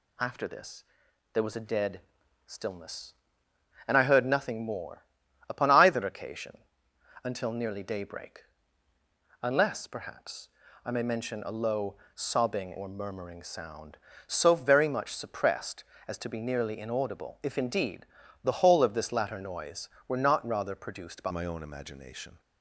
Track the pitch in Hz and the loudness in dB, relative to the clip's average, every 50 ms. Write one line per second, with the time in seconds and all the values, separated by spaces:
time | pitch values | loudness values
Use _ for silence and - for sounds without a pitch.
0 | _ _ _ - 123 123 - - 107 90 - 101 - - - - _ _ _ _ | _ _ _ -6 -6 -6 -4 -6 -8 -8 -8 -12 -14 -16 -18 -18 _ _ _ _
1 | _ _ _ _ _ _ _ 110 110 107 104 117 110 104 113 104 101 101 95 90 | _ _ _ _ _ _ _ 0 0 0 -4 -8 -6 -2 -2 0 0 -2 -4 -8
2 | _ _ _ _ _ _ _ _ _ _ - - - 104 92 85 82 - - - | _ _ _ _ _ _ _ _ _ _ -14 -8 -8 -8 -8 -8 -14 -14 -14 -14
3 | - - _ _ _ _ _ _ _ _ _ _ _ _ _ - - - 123 135 | -14 -16 _ _ _ _ _ _ _ _ _ _ _ _ _ -14 -4 4 4 4
4 | 127 135 143 131 120 127 139 139 - - 113 110 113 110 107 92 82 73 85 - | 6 8 6 6 6 4 0 0 0 -4 -6 -6 -4 -4 -4 -6 -6 -10 -14 -18
5 | _ _ _ _ _ _ _ _ - - - - 147 139 139 147 175 190 143 123 | _ _ _ _ _ _ _ _ -14 -14 -2 0 4 8 10 10 10 10 6 4
6 | 95 95 - - 85 64 73 - - - - _ _ _ _ _ _ _ _ _ | -2 -2 -6 -6 -10 -10 -10 -10 -12 -14 -16 _ _ _ _ _ _ _ _ _
7 | _ _ - - - 127 123 - 131 113 113 120 117 110 101 101 95 95 113 101 | _ _ -20 -6 -6 -6 -4 -2 -2 -2 -2 -2 -2 -2 -4 -6 -4 -4 -4 -4
8 | 101 - - - - - _ - - _ _ _ _ _ _ _ _ _ _ _ | -4 -6 -8 -12 -12 -12 _ -20 -20 _ _ _ _ _ _ _ _ _ _ _
9 | _ _ _ _ _ _ - _ - 123 127 151 202 202 - - - - - 117 | _ _ _ _ _ _ -14 _ -4 0 4 4 4 4 2 -8 -12 -10 -12 -10
10 | - - - - _ - - - - _ _ _ _ - - - _ 117 120 123 | -10 -12 -14 -14 _ -16 -16 -16 -18 _ _ _ _ -20 -20 -10 _ -4 -2 0
11 | 117 120 117 113 110 - 113 107 - 90 110 113 113 113 107 107 101 98 - - | 0 0 -2 -2 -4 -6 -8 -6 -6 -6 -4 -2 0 0 0 0 -2 -4 -8 -12
12 | - - _ - - - - 123 117 110 107 101 95 92 - - 98 95 95 98 | -20 -20 _ -10 -8 0 2 2 2 4 2 -4 -4 -6 -8 -8 -10 -10 -8 -8
13 | 101 101 95 95 90 87 87 87 85 - - - 82 80 78 76 78 76 - _ | -8 -6 -6 -8 -10 -10 -12 -14 -14 -12 -12 -10 -10 -10 -12 -14 -14 -16 -20 _
14 | _ - - - - - - - - 170 170 160 127 127 139 143 156 151 139 113 | _ -20 -20 -20 -12 -8 -4 4 6 6 6 6 6 6 8 8 8 4 0 -2
15 | - - - - - - - - - 123 73 - - - - - - _ - - | -4 -6 -10 -12 -12 -12 -6 2 2 2 2 2 -6 -10 -12 -12 -16 _ -20 -16
16 | - - 107 - - 120 117 113 113 123 127 123 117 107 110 87 107 113 117 131 | -10 -10 -10 -8 -6 -8 -6 -6 -4 -2 -2 0 -2 -2 -4 -8 -6 -4 -2 -2
17 | 139 117 98 80 76 64 - _ - 143 - 143 127 123 120 202 151 104 90 - | -2 -2 -4 -8 -10 -12 -10 _ -6 -4 -2 -2 -2 0 0 0 0 0 -4 -10
18 | - _ _ - - - - _ - 131 123 - - 185 180 160 131 107 104 117 | -16 _ _ -20 -20 -20 -20 _ -2 -2 2 6 8 8 8 8 6 4 4 -2
19 | 104 - 123 117 107 - 110 98 98 98 90 82 76 73 76 - - - _ - | -4 0 -2 -2 -2 -2 -6 -8 -8 -8 -8 -8 -10 -10 -12 -12 -14 -16 _ -20
20 | _ - 131 127 131 143 147 - - 113 113 104 98 98 98 - - - 98 - | _ -4 -2 2 4 2 2 2 0 -2 -2 -2 -2 -4 -6 -8 -8 -12 -10 -10
21 | 87 82 - - - 92 90 85 87 87 85 80 78 76 73 71 71 78 71 67 | -12 -12 -14 -6 -6 -4 -4 -2 -4 -4 -4 -6 -8 -10 -10 -12 -12 -12 -14 -14
22 | 67 64 65 - - 67 - - _ _ _ _ | -16 -14 -14 -14 -16 -16 -18 -20 _ _ _ _